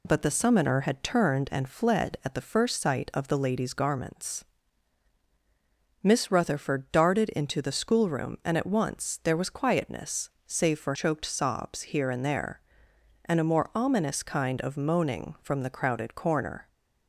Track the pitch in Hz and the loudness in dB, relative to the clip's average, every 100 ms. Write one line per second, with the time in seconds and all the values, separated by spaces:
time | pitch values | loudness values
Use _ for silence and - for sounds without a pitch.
0 | - 151 151 - 240 226 139 131 139 135 | 2 0 2 0 4 4 4 0 0 -4
1 | - 240 175 135 139 - 131 - 233 202 | -2 2 2 2 -2 -4 -4 -2 0 2
2 | - - - 147 - 220 240 - 156 127 | -2 -6 -6 -6 -2 0 2 0 0 0
3 | - - 139 143 135 127 127 - 139 135 | -2 -6 -2 0 0 0 -4 -2 -2 -2
4 | - - - - - _ _ _ _ _ | -6 -10 -10 -10 -14 _ _ _ _ _
5 | _ _ _ _ _ _ _ _ _ _ | _ _ _ _ _ _ _ _ _ _
6 | 190 233 - 180 170 147 - 139 135 165 | 4 4 4 2 2 -2 0 -2 2 4
7 | 170 190 220 - 147 156 139 - - 226 | 6 4 0 0 -2 -2 -2 -6 2 2
8 | 208 139 127 - 175 165 - 214 180 - | 2 0 -6 -6 -2 0 0 0 0 -4
9 | - - 165 160 185 - 262 165 - 60 | -8 -4 0 0 -2 -2 2 2 0 -10
10 | - - - _ _ - 165 151 - 139 | -8 -8 -8 _ _ 0 0 0 -2 -2
11 | 165 156 - - 139 - - - - 151 | -2 -2 -6 -2 -2 -2 -8 -12 -4 -2
12 | 131 123 135 131 - - _ _ - _ | 0 -2 -2 -2 -4 -10 _ _ -20 _
13 | _ _ - 165 160 160 - 226 262 247 | _ _ 0 2 4 2 0 -2 2 2
14 | 147 - - 151 127 127 135 143 147 175 | 0 -4 -4 -2 -2 -2 -4 -2 0 2
15 | 156 104 - - - 139 127 - 135 120 | 2 -2 -8 -14 -6 -4 -4 -2 -2 -2
16 | 113 - 170 151 95 - - _ _ _ | -6 -4 0 0 -2 -8 -16 _ _ _